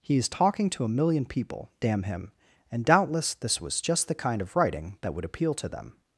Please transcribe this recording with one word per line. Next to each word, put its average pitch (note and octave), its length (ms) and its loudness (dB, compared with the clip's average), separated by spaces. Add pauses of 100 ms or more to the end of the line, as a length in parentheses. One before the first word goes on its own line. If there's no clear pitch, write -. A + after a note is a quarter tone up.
He C#3+ 160 2
is A#2+ 100 2
talking G3 440 2
to - 120 -4
a A2+ 60 0
million D3 360 2
people, - 540 -6
damn G#2+ 240 2
him, F2+ 300 -6 (380)
and A#2 120 -2
doubtless D#3 500 4
this - 280 -4
was D2+ 200 -4
just - 300 0
the E3 60 -2
kind A#2 260 -2
of F#2 160 -4
writing F2+ 460 0
that D#2+ 100 -4
would E2+ 120 -4
appeal D#3 300 -2
to - 140 -6
them. - 300 -12 (180)